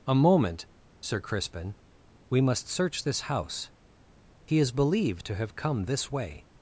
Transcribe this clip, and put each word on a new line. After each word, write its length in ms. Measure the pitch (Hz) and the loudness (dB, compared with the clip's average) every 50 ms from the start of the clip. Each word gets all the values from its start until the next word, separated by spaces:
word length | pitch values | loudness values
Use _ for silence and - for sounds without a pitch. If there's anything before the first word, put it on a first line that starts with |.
| _ | _
"A 80 | - 131 | 4 4
moment, 540 | 135 143 175 190 170 117 87 85 - - - - - - - - - | 6 8 8 6 6 4 2 -2 -6 -12 -18 -20 -20 -20 -20 -20 -14
Sir 180 | - - 117 101 | -6 -4 -4 -4
Crispin. 560 | 87 - 110 101 - - - 87 85 98 104 - - _ _ - - - - - - - | -4 -4 -4 -4 -4 -6 -8 -10 -10 -10 -10 -12 -20 _ _ -20 -20 -20 -20 -20 -6 0
We 120 | 127 127 | 2 4
must 260 | 135 131 123 - - | 4 4 2 0 -4
search 360 | - - - 185 175 - - - | -6 -2 -2 -2 -2 -2 -4 -4
this 180 | 143 120 - | -4 -4 -4
house. 520 | - - 143 110 78 76 - - - - - _ _ _ _ _ - - - - - - - - - | -4 -4 -4 -4 -4 -6 -10 -12 -12 -14 -18 _ _ _ _ _ -20 -20 -20 -20 -20 -20 -20 -20 -4
He 120 | - 156 | 0 2
is 140 | 156 147 127 | 2 2 2
believed 540 | 117 135 139 143 180 226 208 127 92 87 - | 2 2 2 2 2 2 0 0 -2 -4 -6
to 80 | - 101 | -6 -4
have 200 | 90 110 104 - | -4 -4 -6 -6
come 300 | - - 156 143 110 92 | -6 -4 -2 0 0 0
this 260 | 104 139 135 - - | -2 -2 -4 -4 -4
way." 380 | 135 139 113 82 76 71 - _ _ - | -4 -6 -6 -6 -10 -14 -18 _ _ -20